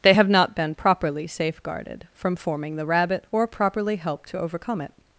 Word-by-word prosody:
They 195 - +11
have 205 0 +6
not 185 -2 +5
been 155 -2 -1
properly 165 -4 +1
safeguarded 160 0 -6
from 185 -2 -2
forming 155 -2 -5
the 155 0 -5
rabbit 175 +3 +2
or 225 +1 +3
properly 210 0 -1
helped 160 -6 -6
to 185 - -6
overcome 170 +6 -4
it. 140 - -9
175 Hz, 185 wpm, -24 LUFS, 160-195 Hz, -, They